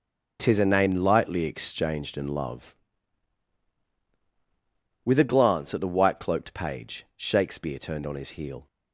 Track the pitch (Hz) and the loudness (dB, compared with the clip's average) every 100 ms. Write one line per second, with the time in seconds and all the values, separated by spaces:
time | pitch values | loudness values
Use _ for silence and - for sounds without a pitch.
0 | _ _ _ _ - 104 98 98 98 92 | _ _ _ _ 2 4 4 4 2 2
1 | 95 107 - 87 78 - - - 80 78 | 4 4 2 -2 -4 -2 -4 -2 -2 -2
2 | 71 71 71 71 65 62 - _ _ _ | -6 -8 -6 -4 -6 -10 -18 _ _ _
3 | _ _ _ _ _ _ _ _ _ _ | _ _ _ _ _ _ _ _ _ _
4 | _ _ _ _ _ _ _ _ _ _ | _ _ _ _ _ _ _ _ _ _
5 | 117 131 131 131 117 85 73 101 92 90 | 2 2 4 6 4 4 -2 -4 -2 4
6 | 95 - - 82 - - 80 65 57 - | 2 2 -4 -4 -4 -8 -8 -8 -10 -14
7 | _ _ - 104 95 - 80 67 - 78 | _ _ 0 2 2 -4 -6 -8 -6 -6
8 | 73 71 67 - 73 64 - _ _ | -6 -8 -8 -8 -10 -10 -16 _ _